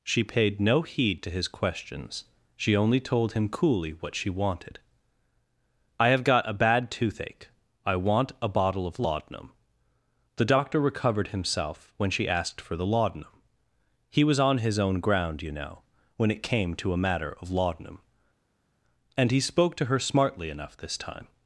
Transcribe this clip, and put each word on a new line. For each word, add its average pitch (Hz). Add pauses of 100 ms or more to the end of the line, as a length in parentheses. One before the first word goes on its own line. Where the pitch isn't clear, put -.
She -
paid 104
no 113
heed 117
to -
his 87
questions. - (300)
She 107
only 110
told 117
him 107
coolly 104
what 78
she -
wanted." 95 (1200)
I 117
have 131
got 123
a 110
bad 117
toothache. - (380)
I 98
want 104 (100)
a 113
bottle 95
of 85
laudanum." - (840)
The 117
doctor 139
recovered 120
himself 87
when 98
she 95
asked 85
for -
the 87
laudanum. 101 (680)
He 147
was 147
on 135
his 110
own 95
ground, 85
you 80
know, 73 (360)
when 110
it -
came 92
to 95
a 87
matter 85
of 87
laudanum; 90 (1160)
and 123
he 135
spoke 175
to 147
her 127
smartly 131
enough 73
this -
time. - (200)